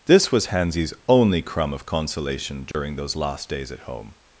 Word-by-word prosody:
This 185 +4 +8
was - - +3
Hansie's 85 -4 -1
only 110 - +6
crumb 70 - -3
of 65 - -12
consolation 70 -3 -4
during 75 +2 -6
those 70 -1 -4
last 75 -2 -5
days 70 -1 -6
at - - -13
home. - - -13
75 Hz, 175 wpm, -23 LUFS, 70-85 Hz, -, This